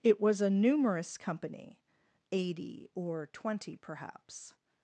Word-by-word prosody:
It 215 Hz, -2 st, +7 dB
was 210 Hz, -1 st, +4 dB
a 200 Hz, -, +5 dB
numerous 200 Hz, -, +3 dB
company 170 Hz, -2 st, -8 dB, 0.5 s
eighty 180 Hz, -2 st, -4 dB
or 165 Hz, -4 st, -5 dB
twenty 215 Hz, +7 st, -6 dB
perhaps. -, -, -13 dB
195 Hz, 110 wpm, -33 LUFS, 175-215 Hz, 0.5 s, It